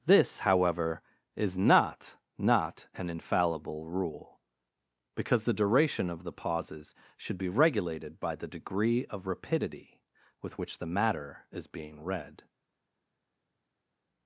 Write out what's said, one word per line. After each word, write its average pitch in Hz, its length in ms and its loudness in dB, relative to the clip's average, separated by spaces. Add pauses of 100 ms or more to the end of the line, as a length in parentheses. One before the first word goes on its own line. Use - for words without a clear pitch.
This, 175 340 6
however, 87 600 4 (340)
is 95 220 -2
not 107 600 2 (200)
not 95 580 0
an 90 120 -4
infallible 80 800 -2
rule, 82 540 -4 (720)
because 107 320 0
the 120 80 2
duration 104 560 2
of 85 140 -6
the 87 80 -6
pauses 82 640 -6 (220)
should - 200 -6
be 92 120 -2
regulated 90 680 0
by 82 160 -2
the 82 120 -8
degree 104 580 -2
of 95 220 -8
rapidity 95 760 -6 (400)
with - 180 -8
which - 200 -6
the 87 100 -6
matter 85 640 -2
is - 160 -8
being 76 340 -12
read. 80 420 -8 (1800)